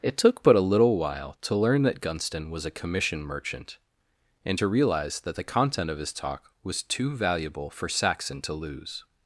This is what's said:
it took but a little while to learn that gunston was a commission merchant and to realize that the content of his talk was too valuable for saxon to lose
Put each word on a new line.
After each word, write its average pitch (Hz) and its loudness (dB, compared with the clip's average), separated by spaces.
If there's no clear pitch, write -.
it - -2
took - 6
but 127 10
a 95 4
little 110 6
while 71 -4
to - -2
learn 123 4
that - 2
gunston 80 -6
was 80 -6
a 78 -4
commission 87 -4
merchant 73 -10
and 95 -2
to 104 0
realize 95 2
that 82 -8
the - -8
content 120 0
of 73 -6
his 73 -6
talk 69 -8
was 90 -6
too 135 -4
valuable 82 -2
for 85 -6
saxon 78 -2
to - -6
lose 76 -10